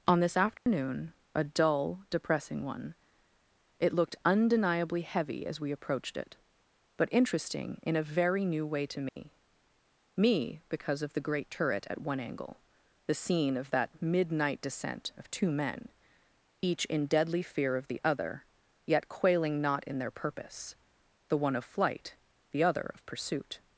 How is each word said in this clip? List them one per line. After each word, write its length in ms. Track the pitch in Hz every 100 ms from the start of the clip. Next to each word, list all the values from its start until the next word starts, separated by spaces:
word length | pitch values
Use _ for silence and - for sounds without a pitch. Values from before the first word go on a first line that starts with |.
| -
On 120 | 175
this 160 | 175
afternoon, 760 | 185 190 - 247 180 131 139 160 - _
a 80 | -
dull, 600 | 151 156 160 143 151 180 196
depressing 540 | 165 - 160 - 151
one, 320 | 139 - 151 - _ _ _ _ _ _ _ _
it 120 | 170
looked 220 | 170 165 -
undeniably 800 | - 202 226 226 190 170 165 175
heavy 420 | 165 185 151 -
as 160 | - 151
we 120 | 147
approached 440 | 143 - 131 - -
it; 200 | - - _ _ _ _ _ -
but 120 | -
interesting 720 | 247 254 160 - - - -
in 140 | - 160
a 120 | 151
very 360 | 156 175 196
new 200 | 196 156
way 220 | 151 151 143
to 140 | 147
me 320 | 135 - 151 _ _ _ _ _ _ _ _ -
me, 460 | 226 190 131 156 _
because 340 | 156 - 147
of 120 | 147
the 120 | - 143
great 240 | 147 -
turret 340 | - 151 101 -
at 100 | -
one 200 | - 135
angle, 380 | 117 - - - _ _ _ _ -
the 120 | 151
scene 360 | - 175 139 131
of 140 | 131
that 300 | 131 117 -
midnight 600 | 165 180 175 160 147 -
descent 500 | 139 - 143 120 - -
of 120 | -
two 180 | - 180
men, 380 | 143 139 73 - _ _ _ _ _ _ _
each 220 | 180 170
in 220 | - 156 143
deadly 360 | 151 165 175
fear 320 | - - 135
of 140 | 127 135
the 120 | 120
other, 400 | 160 143 82 147 _ _ _ _ -
yet 220 | 151 -
quailing 520 | - 185 175 156 147
not 220 | 147 143
in 160 | - 135
their 140 | 120
purpose, 640 | - 151 - - - - - _ _ _ _ _
the 100 | 151
one 200 | 143 123
of 80 |
flight, 500 | - - 175 - - - _ _ _
the 100 | 143
other 260 | 175 151 -
of 160 | -
pursuit. 540 | - - - 165 - - _